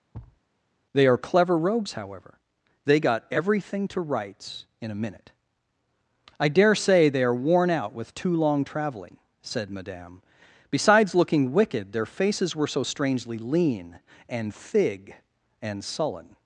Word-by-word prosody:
They 135 0 +6
are 125 -1 +6
clever 175 +6 +2
rogues, 205 +5 -1
however; 100 -4 -14 0.5
they 145 +1 +5
got 115 -7 0
everything 200 +3 -1
to 185 - -4
rights 125 - -7 0.2
in 115 - -9
a 105 0 -8
minute." 110 -5 -10 1.1
"I 145 - +3
dare 200 +8 +6
say 190 -6 +5
they 135 -2 0
are 120 -1 +2
worn 175 +8 +3
out 150 -11 -2
with 115 0 -12
too 185 -2 -3
long 150 -3 +1
traveling," 145 -12 -8 0.2
said 105 - -6
Madame. 90 -2 -14 0.5
"Besides 210 +6 +5
looking 160 -7 +2
wicked, 195 - 0
their 110 -1 -3
faces 190 - -1
were 150 -1 -1
so 140 - -2
strangely 125 -3 -3
lean, 115 - -2 0.3
and 110 -4 -6
thig, 100 - -2 0.5
and 105 -2 -8
sullen. - - -6
140 Hz, 140 wpm, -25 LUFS, 110-180 Hz, 1.1 s, They